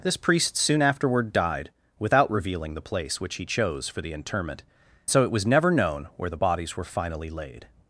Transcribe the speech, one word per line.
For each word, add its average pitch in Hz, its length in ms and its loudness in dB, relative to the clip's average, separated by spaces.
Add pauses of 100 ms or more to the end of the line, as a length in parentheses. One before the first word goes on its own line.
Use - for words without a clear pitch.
This 185 140 -2
priest - 400 2
soon 151 240 2
afterward 123 500 2
died, 82 380 0 (300)
without 131 320 4
revealing 87 420 -2
the 78 80 -8
place 85 400 -6
which 92 140 -6
he - 100 -8
chose 80 420 -2
for - 140 -8
the 82 120 -8
interment, 78 500 -6 (480)
so 135 140 6
it 98 60 0
was 101 140 0
never 156 280 4
known 80 420 0
where 90 160 -4
the 82 60 -6
bodies 85 420 0
were 92 80 -6
finally 80 460 -6
laid. 76 360 -12 (220)